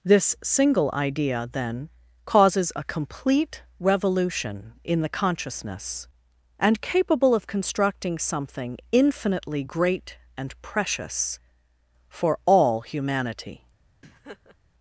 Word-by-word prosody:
This 200 Hz, 0 st, +5 dB
single 275 Hz, -, +3 dB
idea, 140 Hz, -4 st, -2 dB
then, 125 Hz, +2 st, -5 dB, 0.4 s
causes 195 Hz, -3 st, +5 dB
a 150 Hz, -, -6 dB
complete 265 Hz, -, -2 dB, 0.2 s
revolution 180 Hz, -, 0 dB
in 170 Hz, -1 st, 0 dB
the 155 Hz, -, -2 dB
consciousness, 105 Hz, -, -4 dB, 0.5 s
and 210 Hz, +4 st, +3 dB
capable 320 Hz, -9 st, +3 dB
of 215 Hz, -, -2 dB
constructing 195 Hz, -2 st, -1 dB
something 135 Hz, -6 st, -5 dB
infinitely 210 Hz, -, +1 dB
great 175 Hz, -, -2 dB, 0.2 s
and -, -, -8 dB
precious 65 Hz, 0 st, -2 dB, 0.7 s
for 155 Hz, -, -1 dB
all 120 Hz, -12 st, +5 dB
humanity. 135 Hz, -, -5 dB
165 Hz, 95 wpm, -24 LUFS, 130-195 Hz, 0.7 s, This